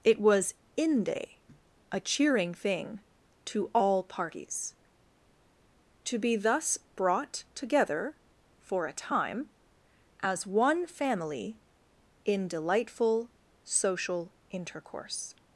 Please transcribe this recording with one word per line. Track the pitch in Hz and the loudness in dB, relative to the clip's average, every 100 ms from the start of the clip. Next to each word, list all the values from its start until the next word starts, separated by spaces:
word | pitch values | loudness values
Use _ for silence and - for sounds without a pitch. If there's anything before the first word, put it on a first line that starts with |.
It | 220 220 | 4 6
was | 214 202 185 - _ | 6 6 2 -6 _
inde | - 320 277 175 - - - - - _ _ _ | -2 2 2 0 -4 -8 -16 -20 -20 _ _ _
a | 190 | -6
cheering | - - 294 247 175 | -4 0 2 2 0
thing | 175 202 175 - 214 _ _ _ _ | -4 -2 -2 -6 -12 _ _ _ _
to | - 214 - | -6 -4 0
all | 208 196 190 | 2 4 2
parties | 185 - 165 - - - - _ _ _ _ _ _ _ _ _ _ _ _ _ | -2 -6 -6 -6 -10 -8 -8 _ _ _ _ _ _ _ _ _ _ _ _ _
to | - 233 | -6 -2
be | 233 | 0
thus | 226 214 277 - - | 2 2 2 0 -4
brought | _ - 185 190 294 - - | _ 0 2 2 -2 -12 -14
together | - 226 294 220 151 247 - _ _ _ _ | -12 0 2 2 0 -4 -10 _ _ _ _
for | - 190 156 | -4 -2 -2
a | |
time | - - 247 135 220 302 _ _ _ _ _ _ - | -6 -2 -2 0 -4 -10 _ _ _ _ _ _ -6
as | 196 185 202 | -4 -4 -2
one | 202 254 330 349 | 2 4 2 -2
family | - 277 208 156 135 143 226 _ _ _ _ _ _ | -4 -2 -2 -4 -6 -8 -10 _ _ _ _ _ _
in | - 202 185 | -2 0 -2
delightful | 170 160 202 233 - 226 226 240 _ _ _ | -4 0 0 0 0 2 2 -2 _ _ _
social | - - 196 180 - 175 170 _ _ | -4 0 0 0 -2 -4 -6 _ _
intercourse. | 185 170 160 - - - - - - _ | -10 -10 -14 -14 -14 -8 -8 -10 -16 _